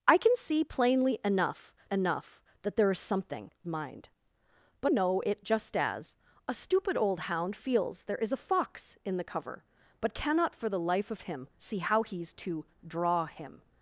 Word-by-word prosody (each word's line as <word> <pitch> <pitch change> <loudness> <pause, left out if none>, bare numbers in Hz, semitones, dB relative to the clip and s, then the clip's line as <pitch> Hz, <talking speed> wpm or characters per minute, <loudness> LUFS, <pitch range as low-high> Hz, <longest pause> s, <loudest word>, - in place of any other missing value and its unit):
I 330 - +11
can 460 +6 +6
see 320 -11 +2
plainly 260 -3 +3
enough 195 -3 0 0.2
enough 190 -4 -1 0.2
that 205 +2 -3
there 205 -4 +6
is 185 - 0
something 195 -2 -2
mind; 155 -5 -7 0.7
but - - +3
know 185 0 +3
it 205 0 -2
just 220 +1 +1
as - - 0 0.3
a - - -1
stupid 380 0 +2
old 195 -4 +2
hound 175 +2 -2
feels 250 -1 0
there 205 - -3
is 225 - -1
a 270 - +1
fox 375 -1 0
in 190 -2 -2
the 175 - -2
cover, - - -7 0.4
but - - -1
cannot 320 +3 +2
for 220 - -3
the 190 -3 -1
life 180 +6 0
of 195 -4 -6
him 145 -8 -8
see 205 -4 0
how 215 +5 +3
he's 180 -6 -7
to 160 -5 -5 0.2
"draw" 170 0 +1
him. 150 - -14
200 Hz, 180 wpm, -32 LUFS, 175-240 Hz, 0.7 s, I